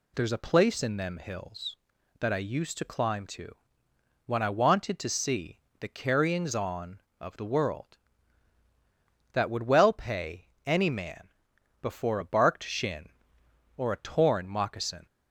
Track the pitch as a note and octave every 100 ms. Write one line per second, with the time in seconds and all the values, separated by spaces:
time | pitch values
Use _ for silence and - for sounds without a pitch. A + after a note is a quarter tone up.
0 | _ - A#2 A#2 - E3 A3+ - A#2 G2+
1 | F#2 F2 - F2+ - - - - _ _
2 | _ _ A2+ G2 G2+ C3 E3 - - -
3 | A#2 G#2 G2 - E2+ - _ _ _ _
4 | _ _ - A#2+ G#2 G2+ B2+ G3 - F#3+
5 | C3+ - - A#2+ E2 - _ _ G#2+ -
6 | C3 C3 D#3+ F3 E3+ A#2 F#2+ F2 F2 F#2+
7 | _ _ F2 - G#2+ C#3 C3+ D#2 - -
8 | _ _ _ _ _ _ _ _ _ _
9 | _ _ _ B2+ G#2 A#2 A#2 C#3 G#3 -
10 | - G2+ E2 F2 _ _ - F3 F#3+ A#2
11 | F2 - - _ _ _ _ _ A#2+ -
12 | A#2+ G#2+ E2+ G#2+ C#3 - - - G#2 D2+
13 | - _ _ _ _ _ _ - B2 -
14 | - - D#3+ G#2 F2+ G#2 G2+ G#2+ - F2
15 | E2 _ _